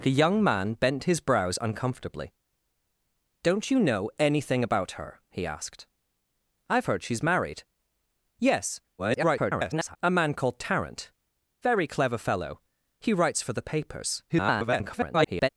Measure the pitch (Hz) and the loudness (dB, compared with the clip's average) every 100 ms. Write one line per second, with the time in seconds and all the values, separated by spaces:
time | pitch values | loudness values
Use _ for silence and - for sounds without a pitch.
0 | 135 135 156 214 185 104 98 113 127 139 | 2 4 4 4 2 2 -2 0 0 0
1 | 175 170 - 117 90 92 113 107 127 123 | 0 0 2 2 2 -2 -4 -2 -4 -4
2 | 85 76 69 _ _ _ _ _ _ _ | -10 -8 -10 _ _ _ _ _ _ _
3 | _ _ _ _ 165 196 - 269 180 104 | _ _ _ _ 0 0 2 2 4 2
4 | 101 - 147 147 - 127 117 110 90 - | -2 0 2 2 0 0 2 0 0 -6
5 | 80 - _ - 85 76 - - - _ | -12 -14 _ -6 -6 -6 -10 -14 -20 _
6 | _ _ _ _ _ _ _ 233 240 98 | _ _ _ _ _ _ _ -2 0 -4
7 | - 113 151 180 82 73 - _ _ _ | -2 -2 0 0 -2 -8 -18 _ _ _
8 | _ _ _ _ 254 143 - - _ - | _ _ _ _ 0 2 -2 -10 _ -4
9 | 107 123 165 139 110 127 - 156 - - | -2 2 2 2 0 0 0 -2 -4 -2
10 | 175 180 156 143 123 - - 180 - 57 | 0 2 0 0 -2 -2 -2 -2 -2 -10
11 | - _ _ _ _ _ 247 220 156 - | -18 _ _ _ _ _ 0 2 0 0
12 | 131 117 - 101 73 71 _ _ _ _ | 0 0 -2 -2 -4 -10 _ _ _ _
13 | - 190 160 - - 120 - 156 - - | 0 2 2 0 -4 -6 -4 -6 -6 -8
14 | - - _ 170 190 113 113 143 - - | -6 -8 _ 0 2 0 0 -2 -2 -4
15 | - 165 156 90 135 | -2 2 2 2 0